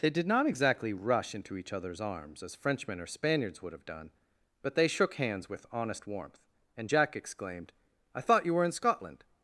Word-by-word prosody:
They 155 - +5
did 170 +2 0
not 240 +9 +5
exactly 130 - +3
rush 110 +5 0
into 95 -1 -9
each 90 -1 -9
other's 95 0 -7
arms 85 -8 -7
as - - -10
Frenchmen 125 -9 -2
or 85 - -9
Spaniards 145 - 0
would - - -9
have - - -16
done, 80 0 -11 0.5
but 135 - -3
they 165 +2 +6
shook 170 +5 +2
hands 105 - -2
with 100 - -11
honest 115 -3 -5
warmth, 95 -9 -9 0.4
and 115 +3 -7
Jack 150 0 +5
exclaimed, 90 -4 -9 0.4
"I - - -6
thought 225 -6 +6
you 170 0 +2
were 175 0 +5
in 170 - 0
Scotland. 235 +5 0
115 Hz, 205 wpm, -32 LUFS, 95-155 Hz, 0.5 s, they